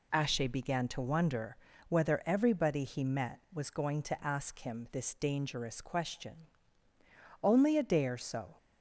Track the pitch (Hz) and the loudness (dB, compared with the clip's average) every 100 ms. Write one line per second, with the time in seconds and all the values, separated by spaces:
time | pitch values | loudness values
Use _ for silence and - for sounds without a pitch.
0 | _ 156 147 - 135 135 123 131 123 - | _ 0 2 0 0 -2 -2 -2 0 -2
1 | 123 156 170 123 110 - - - - 170 | -2 0 0 0 -6 -12 -20 -20 0 0
2 | 156 151 - 202 240 196 156 143 135 - | 2 0 2 2 2 4 2 0 -4 -2
3 | 135 135 123 143 _ 165 139 - 147 147 | -2 0 -2 -6 _ -8 -6 -2 -2 -2
4 | - 151 151 143 - - 135 113 117 135 | -4 -4 -2 -4 -6 -10 -8 -8 -6 -8
5 | - - 147 143 139 127 117 - - 170 | -8 -4 -2 0 -4 -6 -8 -10 -6 -4
6 | 160 - - 160 160 _ _ _ _ _ | -4 -10 -14 -16 -20 _ _ _ _ _
7 | _ - - - 196 247 294 311 240 165 | _ -20 -20 0 6 8 8 4 4 2
8 | 131 123 - 117 90 - _ _ | 2 -2 -6 -8 -8 -18 _ _